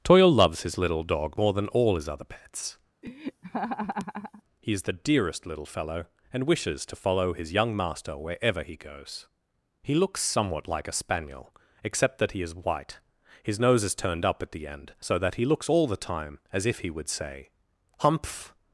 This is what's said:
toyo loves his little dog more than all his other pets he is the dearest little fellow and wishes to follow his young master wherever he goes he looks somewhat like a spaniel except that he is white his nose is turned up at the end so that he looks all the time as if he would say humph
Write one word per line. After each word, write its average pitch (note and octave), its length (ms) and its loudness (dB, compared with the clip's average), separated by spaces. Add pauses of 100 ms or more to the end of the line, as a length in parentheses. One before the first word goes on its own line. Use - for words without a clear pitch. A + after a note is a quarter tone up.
toyo F#3 240 10
loves F#2+ 360 6
his F2 140 -4
little E2 260 2
dog D#2 340 -2
more G#2 160 4
than G2+ 140 0
all A2+ 280 4
his D2 140 -4
other D2 160 -8
pets - 520 -12 (1800)
he A2 120 -2
is G2 100 -2
the - 100 -2
dearest G2 540 0
little D2+ 200 -8
fellow E2 380 -6 (280)
and C3 160 -2
wishes F2 380 -2
to - 100 -12
follow F#2 360 0
his E2 200 -6
young G#2+ 240 2
master D#2+ 400 -6
wherever E2+ 480 -2
he D#2+ 100 -12
goes - 520 -16 (560)
he C#3 120 -2
looks F#3 260 0
somewhat F2+ 460 -2
like D#2 220 -4
a D#2+ 40 -8
spaniel C#2 600 -6 (300)
except - 340 0
that G#2 140 0
he F#2 100 -4
is E2 120 -6
white E2+ 440 -6 (440)
his G#2+ 180 -4
nose B2 240 6
is F2+ 100 -2
turned F2 300 -2
up - 180 0
at - 80 -10
the D2+ 160 -10
end C#2+ 320 -14
so - 200 -2
that F#2 160 0
he A#2 100 -2
looks D3 240 0
all D#3+ 180 4
the G2+ 100 -2
time D#2 420 -6 (140)
as G2 140 -2
if - 140 -2
he F2+ 100 -6
would D#2 180 -8
say C#2 420 -8 (500)
humph - 540 0 (180)